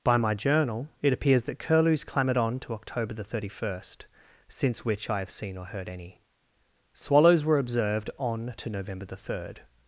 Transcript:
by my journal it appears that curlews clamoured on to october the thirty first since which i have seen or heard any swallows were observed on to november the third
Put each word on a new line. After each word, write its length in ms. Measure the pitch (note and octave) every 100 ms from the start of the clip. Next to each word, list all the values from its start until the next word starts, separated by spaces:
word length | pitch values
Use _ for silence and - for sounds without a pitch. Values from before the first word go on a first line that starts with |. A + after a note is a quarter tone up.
by 140 | - A#2+
my 160 | A2+
journal 540 | G#2+ C#3 D3+ C#3 A2 C#3+ _
it 100 | C#3+
appears 320 | B2+ C#3 C3
that 160 | - C#3+
curlews 440 | - D#3+ E3 D#3
clamoured 340 | - C#3+ C3 B2
on 220 | A2+ B2+
to 120 | -
october 400 | A2 - - A2+
the 100 | A2
thirty 260 | G2+ A2 G2+
first 580 | - G#2+ F#2 - - - _ - _ _
since 380 | - C3 A2+
which 240 | A#2 G#2 -
i 100 | G#2
have 100 | F#2+
seen 280 | - G2+ F#2
or 80 |
heard 240 | F2+ G2+ F2+
any 320 | F2+ F2 - _ _ _ _ _ _ _
swallows 500 | - - C#3+ E3 E3+
were 160 | D3+ D3
observed 500 | B2 A#2+ G#2 G#2+ G2+ -
on 360 | B2+ A2+ A#2 A#2
to 120 | A#2
november 360 | G#2 G2 F#2+
the 120 | F#2+ F#2+
third 440 | - G2+ F2 G#2+ - _